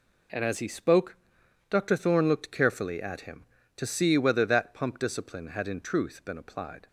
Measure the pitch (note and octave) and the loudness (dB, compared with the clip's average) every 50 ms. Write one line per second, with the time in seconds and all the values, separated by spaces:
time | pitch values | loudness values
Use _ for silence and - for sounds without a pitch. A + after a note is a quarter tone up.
0 | _ _ _ _ _ _ - A#2+ A2+ A2+ A2 - A#2 G2+ - - _ E3+ E3 F#3 | _ _ _ _ _ _ -6 -4 -4 -4 -4 -4 -6 -8 -10 -2 _ 6 6 6
1 | F3+ - - _ _ _ _ _ _ _ _ _ _ _ - G3+ G3 - F#3 D#3+ | 4 0 -18 _ _ _ _ _ _ _ _ _ _ _ 0 0 2 2 -2 0
2 | - F3 E3+ E3 D#3+ D#3 D3+ D3 - - - - C#3 A#2+ - - G#2+ F2+ F2 E2+ | 2 2 4 4 4 4 2 0 -2 -14 0 2 2 2 2 0 -6 -6 -6 -6
3 | G2 G2 F2+ - - - - - - _ _ _ _ _ _ - C3+ B2 - - | -6 -8 -10 -10 -12 -16 -18 -18 -20 _ _ _ _ _ _ -10 -8 -8 -2 0
4 | F3 E3+ D#3 D3 B2+ C3+ A#2+ A#2 A2+ G2 A#2+ A#2+ - - _ - C#3 B2 A#2+ - | 2 4 4 4 4 4 4 4 4 4 4 2 2 -2 _ -6 -6 -6 -4 -4
5 | C3 A#2 - - G2+ - - F#2 E2 D#2 G2 G#2+ G2 G2 G2 E2+ - - - E3 | -4 -4 -4 -6 -10 -10 -12 -12 -12 -8 -8 -6 -6 -6 -6 -8 -6 -4 -2 -2
6 | G2+ - - - _ - F2+ D#2+ - - - G2+ F2+ D2+ C2+ - - _ | -2 -4 -8 -14 _ -12 -12 -12 -14 -12 -10 -10 -10 -10 -14 -18 -20 _